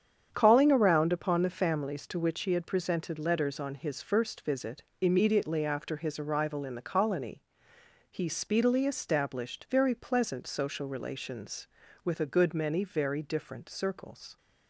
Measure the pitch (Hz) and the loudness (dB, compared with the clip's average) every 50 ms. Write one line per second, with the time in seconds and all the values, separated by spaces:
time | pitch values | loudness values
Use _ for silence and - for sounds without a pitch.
0 | _ _ _ _ _ _ _ - - 214 226 262 285 294 285 247 214 190 170 156 | _ _ _ _ _ _ _ 4 8 8 8 8 8 6 6 6 6 6 6 6
1 | 160 165 175 170 - 196 175 170 175 180 - - 190 165 160 151 143 139 143 143 | 4 2 0 0 0 0 2 2 2 0 0 0 0 0 0 0 -2 -4 -6 -8
2 | - _ - 175 165 165 160 - - 190 180 175 170 - - 185 175 - 170 165 | -8 _ -4 -2 -2 -2 -2 -2 -4 -2 -2 -2 -2 -2 -4 -2 0 0 -2 -2
3 | - - 160 151 151 165 170 160 151 143 139 - 143 139 139 135 - 156 135 - | -2 -6 -8 -4 0 0 0 0 0 -2 -2 -4 -8 -8 -8 -6 -6 -6 -6 -6
4 | - - 202 220 226 - - - _ - 139 127 - 110 127 - _ _ _ _ | -4 0 0 0 0 0 -6 -8 _ -4 -4 -2 -4 -8 -10 -10 _ _ _ _
5 | 190 180 180 185 214 214 220 208 - 151 160 156 151 147 147 147 - - 160 147 | 0 2 4 4 4 4 2 2 2 0 -2 -2 -2 -2 -2 -4 -4 -6 -6 -4
6 | 165 156 - - 147 147 151 147 151 151 147 147 143 135 123 117 - - - 190 | -4 -6 -4 -4 -4 -2 0 0 0 -2 -2 -4 -6 -6 -8 -10 -10 -2 0 0
7 | 214 220 196 147 127 104 - - _ _ _ _ _ _ - - - - _ _ | 2 2 0 -4 -4 -8 -10 -14 _ _ _ _ _ _ -20 -20 -20 -20 _ _
8 | _ _ - - 180 160 - - - _ 208 226 233 247 247 262 269 277 269 - | _ _ -6 -4 -4 -4 -4 -6 -4 _ 0 2 2 4 2 2 0 0 -4 -6
9 | - - 165 147 143 139 - 127 120 - - - - _ 254 262 269 269 240 - | -4 0 0 0 0 -2 -4 -6 -6 -6 -10 -16 -8 _ 2 2 2 2 0 -4
10 | - - 247 247 233 - - 123 - - - - 139 143 - - 143 139 135 123 | -4 -2 0 0 0 0 -4 -8 -8 -8 -4 -2 -2 -2 -2 -6 -6 -6 -6 -6
11 | 120 127 135 127 - - 127 113 101 - - - - _ _ _ - - - _ | -6 -6 -6 -8 -8 -8 -8 -8 -8 -10 -12 -14 -14 _ _ _ -20 -20 -20 _
12 | _ 180 165 - 160 135 - 180 180 165 175 160 156 151 151 175 202 180 - 160 | _ -4 -2 -2 -2 2 4 4 4 4 2 -2 -2 0 0 -2 -2 0 -2 0
13 | 143 135 143 151 151 _ 160 151 - - 123 120 117 - - - - 190 190 - | 0 0 -2 -4 -4 _ -4 -4 -4 -6 -14 -14 -14 -14 -8 -4 -4 -4 -4 -6
14 | - - - - - - - _ _ _ _ _ _ | -14 -16 -16 -18 -20 -20 -20 _ _ _ _ _ _